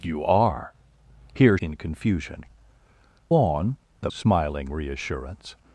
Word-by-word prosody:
"You 80 -4 -5
are...." - - +2 0.6
Here 120 -7 +7
in 75 -3 -7
confusion. 85 +3 -4 0.9
"On," 95 - +2 0.2
the - - -4
smiling 75 -2 0
reassurance. 70 -3 -8
75 Hz, 95 wpm, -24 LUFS, 75-90 Hz, 0.9 s, Here